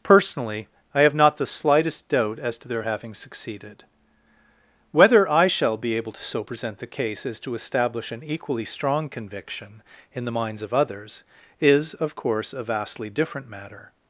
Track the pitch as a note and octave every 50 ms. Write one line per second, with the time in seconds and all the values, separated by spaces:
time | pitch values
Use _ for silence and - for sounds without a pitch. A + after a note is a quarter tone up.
0 | _ - G3 G3+ G3+ - - D3 A#2+ A2 G#2+ G#2+ G#2+ _ _ _ _ _ - C#3+
1 | D3 D3+ C#3 D3+ D3+ D3+ D3 - C#3 - - - - D3+ C#3+ D3+ D#3+ E3 - -
2 | _ _ D3 C3 A2+ G#2+ A2 D3 D3 A#2+ A#2 - - B2 A#2+ A2+ G#2 A2 G#2+ G#2
3 | - A2+ G#2 - - - - - - A#2+ G#2+ G2+ G#2+ G#2+ G#2+ - - _ _ _
4 | _ _ _ _ _ _ _ _ _ _ _ _ _ _ _ _ _ _ - D3
5 | F#3 A3 B3 G#3+ G3 D#3 D3+ D#3+ F3+ F#3+ - - D3+ A#2+ A2 A2+ A#2 A#2 A2+ A2+
6 | A2+ A2+ - - - - - A#2 G2+ - A#2+ A2+ - A2+ G2+ - B2 - - -
7 | B2+ A2 G#2+ - - C3+ A2 - - C3+ A#2+ A2 - - - C3 A#2+ A#2+ A2+ A#2
8 | G#2+ - A#2+ A2+ D3+ D3 D3+ E3 - - C3+ A2+ G#2+ - - - - C#3 C#3 D3+
9 | D#3 C#3+ - C3 A2 G2 G2+ G2 - - - - A2 G2+ G#2+ A2 _ _ - -
10 | _ _ _ C3 B2 A#2+ A#2 A#2 A2+ A2 A2 G#2 G#2+ G2+ A#2 C3+ D3 A2 G2 G2+
11 | G#2 G#2+ - - _ _ _ - - _ _ _ D#3 C#3+ C#3+ D3 D#3 D#3+ - -
12 | D#3+ D3+ - - - B2+ A2 G#2+ G#2+ - - C3+ A2+ A2+ A2+ G#2+ G#2 - - -
13 | A2 G#2+ G2+ C#3+ D#3+ D#3 - C#3 C3+ A#2+ G#2+ G2 G2+ G2+ G#2 G2+ - - _ _
14 | _